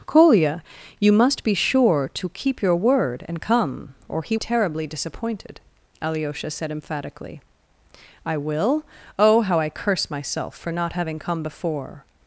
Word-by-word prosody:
"Kolya, 190 - +6 0.4
you 210 0 +6
must 245 +6 +4
be 215 - +2
sure 180 - +3
to 185 - -4
keep 250 +7 -4
your 180 -3 +4
word 210 - +1
and 170 0 -6
come, 155 - -1
or 160 - -4
he 225 - -2
terribly 215 -9 -1
disappointed," 170 +9 -7 0.4
Alyosha 155 -1 -4
said 155 0 -5
emphatically. 150 -1 -8 0.8
"I 160 -1 -3
will! 165 - 0 0.3
Oh, 215 +3 +7
how 185 -6 +1
I 155 -1 -1
curse 195 0 -1
myself 145 -1 -5
for 170 - -7
not 170 0 -3
having 165 -3 -3
come 165 +1 -4
before!" 155 -2 -6
170 Hz, 145 wpm, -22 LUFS, 155-220 Hz, 0.8 s, Oh